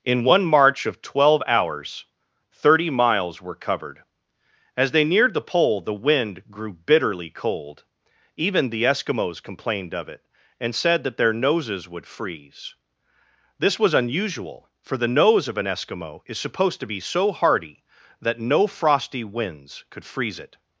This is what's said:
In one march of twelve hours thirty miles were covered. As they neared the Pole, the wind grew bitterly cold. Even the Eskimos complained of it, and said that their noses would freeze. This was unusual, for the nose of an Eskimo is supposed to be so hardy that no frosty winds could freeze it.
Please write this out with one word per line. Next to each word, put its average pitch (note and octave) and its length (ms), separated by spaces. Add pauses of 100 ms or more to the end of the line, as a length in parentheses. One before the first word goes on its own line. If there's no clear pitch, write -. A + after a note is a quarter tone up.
In B2 200
one F3+ 220
march C#3 420
of G#2 160
twelve C#3+ 420
hours E2+ 600 (460)
thirty D#3+ 380
miles A2 500
were F2+ 140
covered. D#2 460 (760)
As C3 160
they D3+ 120
neared F#3+ 320
the D#3 60
Pole, B2 400
the G#2 120
wind A2 560
grew G#2 240
bitterly F#2+ 560
cold. D2+ 540 (520)
Even E3+ 340
the A2 140
Eskimos A#2 580
complained F#2+ 520
of E2+ 160
it, D2+ 120 (380)
and A#2+ 140
said E3+ 300
that C3 140
their A2+ 160
noses A#2+ 540
would E2+ 200
freeze. D#2 680 (840)
This G3 180
was G3 160
unusual, B2 760 (120)
for - 160
the A#2+ 100
nose D#3+ 400
of G#2 100
an G2+ 100
Eskimo F2 580
is - 140
supposed F3+ 400
to B2 80
be G2+ 120
so F#3+ 320
hardy G#2+ 520 (360)
that A#2 200
no C#3 260
frosty C#3+ 580
winds G2 680
could - 140
freeze G#2+ 340
it. D2 180 (240)